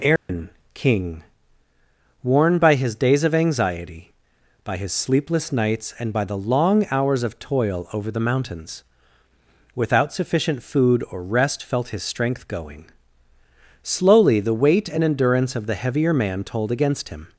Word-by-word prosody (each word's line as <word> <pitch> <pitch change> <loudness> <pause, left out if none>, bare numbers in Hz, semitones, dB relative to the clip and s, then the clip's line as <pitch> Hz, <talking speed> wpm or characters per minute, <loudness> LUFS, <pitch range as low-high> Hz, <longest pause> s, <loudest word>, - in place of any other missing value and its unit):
Aaron 90 - 0 0.2
King 90 - -1 1.0
worn 150 +7 +4
by 165 -2 +7
his 130 -5 -1
days 135 +5 +3
of 160 0 +2
anxiety, 90 - -2 0.5
by - - -6
his 95 0 -7
sleepless 150 - 0
nights 110 -3 -2
and 115 -2 -4
by 105 -1 -2
the 100 +1 -6
long 160 - +2
hours 135 -1 +1
of 120 -3 -5
toil 100 -11 -3
over 105 0 -5
the 115 +1 -5
mountains, 115 -9 -4 0.9
without 145 - +1
sufficient 165 -6 -2
food 125 -4 +2
or 90 - -9
rest 125 +10 0
felt 125 -1 -4
his 105 -5 -7
strength 120 +1 -4
going. 75 -1 -10 1.0
Slowly, 195 - +5
the 115 +2 -1
weight 150 - +3
and 160 +1 -1
endurance 130 -4 +1
of 115 -4 -6
the 110 - -2
heavier 145 - 0
man 100 -7 -1
told 110 +1 -5
against 145 +2 -1
him. 80 +1 -14
125 Hz, 150 wpm, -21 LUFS, 105-145 Hz, 1.0 s, by